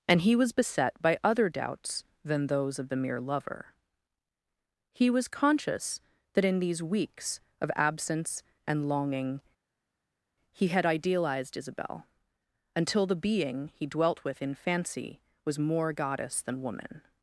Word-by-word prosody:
And 175 -1 +8
he 225 +6 +7
was 250 0 +5
beset 250 -1 +1
by 165 0 +5
other 220 0 +5
doubts 135 -5 -4 0.2
than 150 -2 0
those 140 -1 0
of 135 -1 -6
the 130 - -2
mere 130 -2 -2
lover. 140 +2 -5 1.2
He 245 -1 +4
was 245 0 +3
conscious 290 +2 +1 0.3
that 200 -1 +5
in 185 -1 +3
these 175 -2 -1
weeks 195 +5 -2 0.2
of - - 0
absence 155 +2 0 0.2
and 150 -1 0
longing, 140 -2 -1 1.1
he 195 - +2
had 180 -1 +3
idealized 160 -5 +1
Isabel, - - -8 0.7
until 195 +4 +3
the 195 0 +1
being 155 -8 -1
he 155 - -7
dwelt 165 +3 +1
with 135 0 -5
in 140 0 -2
fancy 175 +4 -3 0.2
was 150 -1 -2
more 160 +1 +1
goddess 140 -3 -2
than 130 +2 -5
woman. 130 - -9
160 Hz, 145 wpm, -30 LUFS, 140-185 Hz, 1.2 s, And